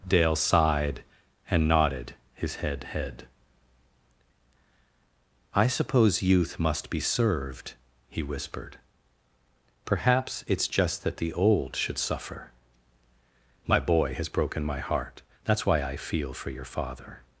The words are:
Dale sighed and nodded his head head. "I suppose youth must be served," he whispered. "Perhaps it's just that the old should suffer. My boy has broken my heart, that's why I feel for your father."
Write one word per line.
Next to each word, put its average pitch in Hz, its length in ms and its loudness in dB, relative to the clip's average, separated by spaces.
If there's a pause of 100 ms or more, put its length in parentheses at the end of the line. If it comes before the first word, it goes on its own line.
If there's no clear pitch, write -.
Dale 82 280 4
sighed 76 680 2 (460)
and 80 180 4
nodded 73 480 2 (180)
his - 220 -6
head 71 300 -4
head. 69 420 -8 (2250)
"I 107 140 4
suppose 117 560 2
youth 90 360 4
must 80 300 -2
be 80 100 -2
served," 73 760 -2 (340)
he 82 140 -6
whispered. 69 540 -8 (1080)
"Perhaps 127 640 2
it's - 200 0
just - 360 0
that - 140 -4
the 82 160 -2
old 87 420 2
should - 240 -4
suffer. - 520 -8 (1160)
My 101 120 4
boy 73 360 2
has 78 140 -6
broken 76 340 -2
my 73 160 -4
heart, 69 420 -6 (220)
that's 110 220 0
why 78 180 2
I 67 140 -6
feel 71 360 -4
for - 160 -8
your 65 160 -8
father." - 580 -8 (160)